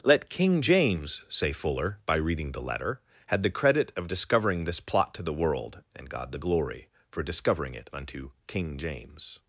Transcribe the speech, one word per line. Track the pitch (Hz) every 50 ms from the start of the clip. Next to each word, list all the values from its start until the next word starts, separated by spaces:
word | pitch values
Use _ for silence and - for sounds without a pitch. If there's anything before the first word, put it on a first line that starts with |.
| -
"Let | - 147 139 - -
King | - - 190 190 185 160 127
James," | - 180 190 165 113 92 80 73 73 - - - _
say | - - - 76
Fuller, | 73 - - 80 69 65 71 98 104 - _
"by | - 80
reading | 78 78 82 85 78 76 69 65
the | -
letter, | 64 64 60 58 65 95 135 - _ _ _ - _
had | - 104 101 98
the | 101
credit | - - - 139 135 - - - -
of | 92 87
discovering | 87 95 - - - 120 113 107 104 90 85 82
this | 92 95 -
plot | - - - 98 - - -
to | - 87
the | 80
world, | 76 76 82 80 71 64 57 - - - - _ _
and | - 67 67
God | - 62 64 65
the | 65
glory, | 71 80 87 87 82 73 60 58 58 - _ _ _ _ _
for | - 82
discovering | 78 76 - - - 120 98 80 71 65 62
it | 57 58 -
unto | - 71 69 - - 69 65 64 _ _ _
King | - - 95 85 80 71 69
James." | 80 80 73 58 - 73 73 76 - - - - _